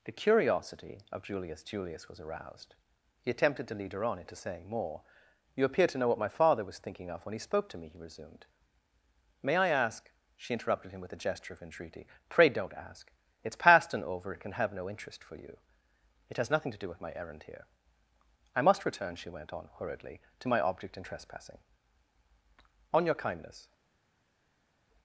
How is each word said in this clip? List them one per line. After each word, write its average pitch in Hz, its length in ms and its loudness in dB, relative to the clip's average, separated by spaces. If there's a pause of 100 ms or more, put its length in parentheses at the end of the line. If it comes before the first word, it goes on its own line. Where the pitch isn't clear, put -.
The - 80 -8
curiosity 117 840 2 (140)
of 98 100 -6
Julius 92 400 -6
Julius 90 480 -6
was - 100 -14
aroused. - 540 -10 (480)
He - 80 -2
attempted 139 380 2
to - 80 -8
lead 98 180 -6
her 101 100 -2
on 113 140 0
into 85 180 -14
saying 87 320 -10
more. 95 360 -6 (520)
"You 131 80 2
appear 135 220 4
to 160 120 -2
know 127 100 2
what 117 100 4
my 107 100 -2
father 139 380 4
was 92 140 -14
thinking 90 320 -10
of 85 120 -8
when 104 100 -8
he 110 60 -6
spoke 202 300 -2
to - 80 -12
me," 85 100 -10
he 80 120 -18
resumed. 78 480 -16 (960)
"May 143 140 2
I 185 100 4
ask" 135 440 0 (260)
She - 160 -6
interrupted 110 360 0
him 95 120 -10
with 90 120 -10
a 87 100 -12
gesture 92 300 -4
of 80 80 -16
entreaty. 82 460 -12 (220)
"Pray 165 200 8
don't 104 240 -2
ask! - 380 -16 (320)
It's 113 120 -6
past - 380 10
and 110 100 -2
over 90 300 -6
it 82 60 -10
can 104 140 -10
have 107 200 0
no 92 160 -6
interest - 340 -12
for - 120 -14
you - 240 -16 (720)
it - 60 -4
has 123 120 0
nothing 151 220 2
to 104 80 -12
do 98 100 -6
with 85 120 -10
my 85 120 -8
errand 80 300 -10
here. - 240 -16 (880)
I 127 80 2
must 185 240 6
return," 92 300 -6
she - 120 -12
went 78 240 -10
on, 85 240 -10
hurriedly, 76 420 -8 (200)
"to - 80 -6
my 120 120 4
object 90 380 -2
in 95 60 -12
trespassing - 560 -14 (1300)
on 170 140 6
your 156 100 2
kindness. - 520 -6 (1400)